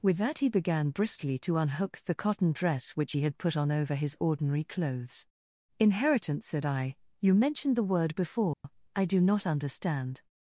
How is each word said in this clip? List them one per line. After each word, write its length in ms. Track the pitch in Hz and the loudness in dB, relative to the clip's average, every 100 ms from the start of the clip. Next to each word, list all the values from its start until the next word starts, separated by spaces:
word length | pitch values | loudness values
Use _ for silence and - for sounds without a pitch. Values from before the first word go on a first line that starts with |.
With 140 | 196 175 | 2 2
that 220 | 226 311 | -2 0
he 100 | 277 | 0
began 400 | 208 170 160 147 | 2 0 0 0
briskly 480 | 139 214 - 139 131 | 0 -2 -2 -2 -2
to 180 | - 165 | 0 0
unhook 420 | 156 143 190 - | 0 -2 -4 -6
the 160 | - | -6
cotton 380 | 165 208 202 175 | -2 -2 2 0
dress 380 | 156 180 135 - | 2 0 0 -2
which 220 | - 147 | -2 -2
he 100 | 143 | 0
had 160 | 151 - | -2 -2
put 200 | 175 151 | -2 0
on 120 | 147 | 0
over 260 | 151 143 | 0 -2
his 200 | 139 147 - | -2 -4 -2
ordinary 420 | 165 151 143 147 | -2 0 0 -2
clothes. 640 | 156 - 151 127 123 - - _ _ _ _ _ | -4 -4 -2 -4 -8 -12 -14 _ _ _ _ _
"Inheritance!" 680 | 214 196 285 269 - 147 - | 2 4 2 2 0 -2 -2
said 180 | 151 | -2
I. 300 | 143 135 131 - - _ | 0 -2 -4 -8 -20 _
"You 160 | 190 | 4
mentioned 400 | 190 277 294 277 | 4 4 0 0
the 140 | 240 196 | 0 2
word 260 | 185 165 | 2 2
before. 560 | 160 175 - 196 143 - - - | 0 -2 0 -2 -2 -10 -20 -8
I 80 | - | -2
do 160 | 185 190 | 2 4
not 260 | 185 208 | 4 2
understand." 760 | 185 147 143 - 185 143 127 127 _ _ | 0 -2 -2 -4 -2 -2 -4 -8 _ _